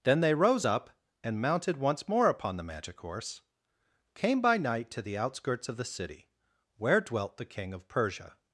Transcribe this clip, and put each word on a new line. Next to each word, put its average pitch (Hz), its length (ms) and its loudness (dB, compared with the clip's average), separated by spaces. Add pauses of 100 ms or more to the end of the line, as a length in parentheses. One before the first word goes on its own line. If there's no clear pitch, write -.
Then 143 180 6
they 156 120 4
rose 202 320 4
up 113 260 0 (320)
and 110 200 -2
mounted 165 360 0
once 139 300 0
more 220 220 4
upon 95 260 -2
the 87 80 -6
magic 80 360 -10
horse 87 420 -10 (720)
came 247 280 0
by 233 160 4
night 117 320 0
to 117 120 -8
the 101 160 -4
outskirts 123 500 -4
of 117 100 -8
the 123 60 -6
city 78 440 -10 (500)
where 143 220 4
dwelt 107 380 -2
the 98 80 -8
King 95 280 -8
of 90 140 -12
Persia. 101 480 -2 (180)